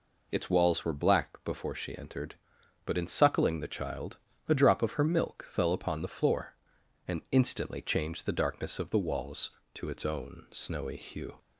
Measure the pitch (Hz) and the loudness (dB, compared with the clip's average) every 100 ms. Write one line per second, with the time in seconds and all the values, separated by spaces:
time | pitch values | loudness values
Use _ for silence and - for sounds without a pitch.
0 | _ _ _ - - 90 87 85 82 71 | _ _ _ -4 2 4 4 4 -2 0
1 | 85 95 76 - - 85 76 71 - - | 4 4 2 -8 -6 -4 -6 -6 -8 -10
2 | 71 - 71 - _ _ _ _ - 87 | -8 -8 -8 -10 _ _ _ _ -4 -2
3 | 87 - 143 - 101 82 73 - 69 69 | 0 4 4 6 2 0 -4 -4 -6 -4
4 | 90 - _ _ - 143 131 95 113 - | -8 -10 _ _ 0 6 6 6 0 0
5 | 151 175 - - - - 85 90 - 80 | 2 2 0 -6 -6 0 2 2 0 -2
6 | 85 - 147 71 - _ _ _ _ _ | -4 0 2 2 -4 _ _ _ _ _
7 | - 85 - 131 123 - 78 71 - 90 | -6 -6 2 2 4 0 -4 -6 -2 -2
8 | 76 82 - 80 73 - 80 - 90 107 | -2 -2 -4 0 0 -2 -4 -4 0 0
9 | 87 69 67 73 - _ _ - 78 73 | 0 -2 -2 -4 -4 _ _ -8 -6 -4
10 | 78 76 65 71 - - - 78 67 67 | -2 -2 -6 -12 -8 -6 -4 -4 -4 -8
11 | - - 71 - _ | -10 -8 -10 -12 _